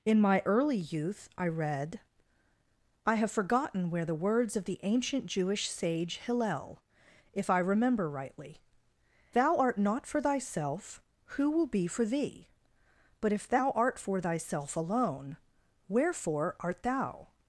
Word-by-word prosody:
In 220 0 +6
my 195 -2 +6
early 245 +5 +4
youth 165 +4 -5
I 180 - -1
read 155 +2 -3 1.1
I 215 - +5
have 225 0 +2
forgotten 215 - 0
where 170 -1 -1
the 165 0 -1
words 220 +6 +1
of 200 - -4
the 185 -2 -5
ancient 245 +3 0
Jewish 195 +3 0
sage 170 -1 -2
Hillel, 240 -3 -2 0.5
if 200 0 -1
I 185 - +6
remember 200 0 +3
rightly: 135 -2 -10 0.8
"Thou 295 +8 +5
art 255 -5 +3
not 205 +6 +1
for 300 - 0
thyself, 220 - -3 0.3
who 285 +1 +2
will 330 +1 +3
be 195 -8 0
for 235 +7 0
thee? 270 +6 -3 0.7
But 215 -1 +2
if 210 - -2
thou 260 +2 +3
art 235 +3 +2
for 195 -1 -2
thyself 165 -4 -3
alone 160 - -1 0.5
wherefore 190 - +1
art 175 +6 -5
thou?" 260 +2 -2
205 Hz, 145 wpm, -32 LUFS, 170-245 Hz, 1.1 s, In